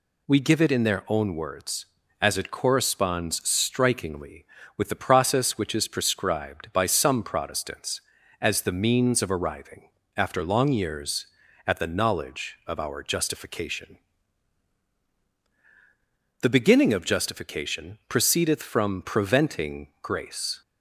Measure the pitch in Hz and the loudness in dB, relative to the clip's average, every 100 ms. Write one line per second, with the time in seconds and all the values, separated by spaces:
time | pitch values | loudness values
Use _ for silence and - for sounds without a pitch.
0 | _ _ - 143 127 156 160 127 110 95 | _ _ 2 2 4 4 4 4 2 0
1 | - 107 104 80 76 73 - - - _ | 0 0 0 -2 -6 -8 -10 -10 -10 _
2 | _ _ 104 98 - - 131 131 - - | _ _ 2 2 -6 0 2 2 0 0
3 | 92 87 85 - - - - - 127 120 | 0 0 -2 -4 -2 -2 -2 2 2 2
4 | 80 73 73 - _ - - - 104 - | -6 -10 -14 -18 _ -20 -16 -6 -6 -6
5 | - 131 127 135 123 - 104 110 - - | 6 6 6 0 0 -4 -4 -2 -4 -4
6 | - - 95 80 69 73 - 92 92 - | -4 -2 -2 -2 -4 -16 -4 -2 2 2
7 | 151 127 - 82 71 69 - - - - | 2 0 -2 -4 -4 -8 -8 -12 -10 -10
8 | _ _ _ _ 110 101 - 90 110 123 | _ _ _ _ 0 0 -2 0 2 4
9 | 123 117 95 92 85 71 - - - _ | 4 2 0 -2 -2 -6 -16 -20 -20 _
10 | _ - 95 92 82 110 143 120 85 73 | _ -4 -2 -2 0 0 2 0 -2 -6
11 | 71 - - _ _ _ - 92 82 87 | -8 -8 -10 _ _ _ -4 -2 -2 0
12 | 113 92 67 65 - - - 85 78 71 | 0 0 -4 -10 -14 -14 -8 -6 -6 -8
13 | - 92 - - - - 78 - - 95 | -6 -4 -4 -8 -10 -8 -8 -8 -12 -20
14 | _ _ _ _ _ _ _ _ _ _ | _ _ _ _ _ _ _ _ _ _
15 | _ _ _ _ _ _ _ _ _ _ | _ _ _ _ _ _ _ _ _ _
16 | _ _ _ _ 127 123 117 254 254 98 | _ _ _ _ 2 4 6 6 6 2
17 | - 95 - - 85 80 71 - 80 104 | 0 0 -2 -8 -8 -8 -6 -8 -10 -18
18 | _ 123 - 170 160 151 - 120 104 92 | _ 0 2 2 2 0 0 0 0 -2
19 | - 113 101 127 151 - 76 71 73 _ | -2 -2 4 4 4 -2 -6 -6 -14 _
20 | - 90 - - - - _ _ | -6 -6 -6 -10 -8 -10 _ _